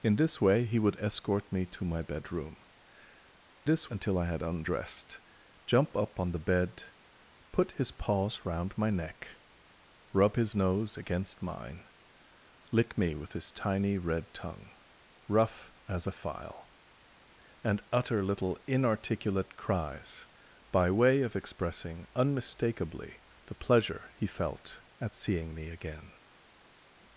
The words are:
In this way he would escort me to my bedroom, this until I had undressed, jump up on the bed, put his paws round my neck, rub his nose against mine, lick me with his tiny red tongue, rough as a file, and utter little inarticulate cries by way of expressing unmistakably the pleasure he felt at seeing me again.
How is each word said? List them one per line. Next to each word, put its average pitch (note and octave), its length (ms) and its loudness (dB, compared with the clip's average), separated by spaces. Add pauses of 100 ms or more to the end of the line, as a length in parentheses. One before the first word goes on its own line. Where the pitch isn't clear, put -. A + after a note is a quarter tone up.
In G#2+ 140 6
this D#3 260 2
way G#2+ 240 6
he A2+ 140 0
would G#2+ 200 2
escort G#2 520 0
me F#2 160 0
to - 180 -6
my E2 160 0
bedroom, D2+ 640 -6 (1000)
this D#3 260 0
until G2 300 0
I E2+ 80 2
had E2+ 160 -2
undressed, E2 760 -4 (460)
jump C3 280 4
up - 240 -2
on F2+ 140 0
the E2 120 -4
bed, F2+ 380 2 (720)
put - 200 2
his - 200 -2
paws G2+ 520 -2
round F2 320 -2
my G#2+ 140 0
neck, E2+ 380 -4 (800)
rub G2 240 6
his A2+ 180 2
nose G2 440 2
against F2+ 440 -2
mine, E2+ 460 -8 (840)
lick A2+ 240 2
me E2+ 180 2
with D2 180 -8
his - 200 -4
tiny G2 440 0
red E2 360 -2
tongue, - 420 -10 (540)
rough A2 420 2 (160)
as F2+ 200 -2
a F#2+ 60 -2
file, - 580 -10 (920)
and G#2 180 2 (120)
utter A#2+ 320 2
little F#2+ 420 0
inarticulate A2 880 0
cries - 720 -4 (460)
by F2+ 180 6
way B2+ 300 6
of A2+ 160 -2
expressing F2 800 -6
unmistakably A#2+ 1040 -2 (260)
the - 80 -10
pleasure - 640 2
he G#2 100 0
felt - 560 -4 (160)
at A2+ 160 -4
seeing D#2+ 400 0
me D#2+ 140 -6
again. D#2+ 420 -10 (1080)